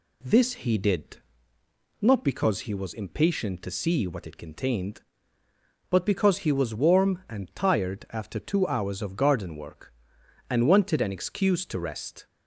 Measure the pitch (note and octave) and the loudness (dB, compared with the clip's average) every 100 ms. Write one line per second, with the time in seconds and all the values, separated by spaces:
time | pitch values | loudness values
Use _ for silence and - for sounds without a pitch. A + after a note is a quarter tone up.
0 | _ _ B2+ A3+ B3 - A#2+ G#2+ G2+ F2 | _ _ 4 4 4 -2 -2 2 2 0
1 | - - _ _ _ _ _ _ _ _ | -4 -20 _ _ _ _ _ _ _ _
2 | G#3+ C4 C#3+ - A#2+ G2 - G2 F#2+ - | 2 4 2 0 0 0 -4 -4 -6 -6
3 | G2 - E3 - G#2+ F2+ - - E3 E3+ | -8 0 0 2 -4 -4 -6 -4 -2 0
4 | F#2 E2 E2 - D#2+ D#2 C3 A2 F#2 - | -2 -4 -10 -12 -14 -6 -2 -2 -4 -8
5 | _ _ _ _ _ _ _ _ _ F#3 | _ _ _ _ _ _ _ _ _ 0
6 | F3+ F#3+ G#3 F3+ D#3 C#3 B2 A2 D3+ F#3 | 2 2 2 2 0 0 0 2 4 4
7 | G3 F#3 - G#2+ F#2+ - F#3+ C#3 F#2 G2 | 4 -2 -6 -8 -8 -2 0 2 0 -6
8 | - A2+ - G#2+ - G3+ F#3 B2+ G2+ G2 | -6 -8 -6 -8 -2 0 0 0 -2 -4
9 | G2+ G2 C#3 C3 F#2 D2+ D2 - - _ | -6 0 2 2 -2 -8 -10 -14 -20 _
10 | _ _ _ _ _ A#2+ B2 G3+ F#3+ D3 | _ _ _ _ _ 0 4 4 4 0
11 | G#2 F#2+ - - F#3+ F3+ - F#2 E2 D2 | -2 -2 -8 -2 0 0 -2 -6 -6 -8
12 | - - - _ | -14 -16 -20 _